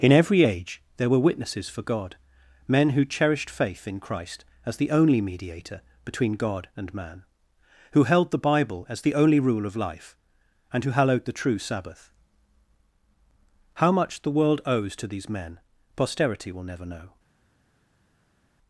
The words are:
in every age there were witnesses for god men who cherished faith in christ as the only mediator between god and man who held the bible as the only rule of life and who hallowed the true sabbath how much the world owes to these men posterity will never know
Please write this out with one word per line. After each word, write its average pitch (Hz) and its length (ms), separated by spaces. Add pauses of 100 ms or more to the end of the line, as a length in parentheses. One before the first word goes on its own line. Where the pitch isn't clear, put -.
in 127 100
every 170 320
age 92 400 (140)
there 123 140
were 131 180
witnesses - 420
for - 120
god 101 340 (540)
men 143 220
who 139 140
cherished 151 440
faith 101 360
in 98 140
christ - 460 (200)
as 117 120
the 143 140
only 151 300
mediator 90 600 (240)
between 107 320
god 101 400
and 95 180
man 92 300 (680)
who 147 140
held 175 260
the 151 80
bible 139 480
as 113 140
the 143 140
only 151 260
rule 113 240
of 98 100
life 90 400 (580)
and 123 120
who 135 80
hallowed 131 340
the 120 60
true 120 260
sabbath 92 540 (1600)
how 165 160
much 190 320
the 147 140
world 151 300
owes 110 300
to 110 120
these 98 200
men 87 300 (380)
posterity 123 560
will 90 120
never 90 220
know 85 280 (1600)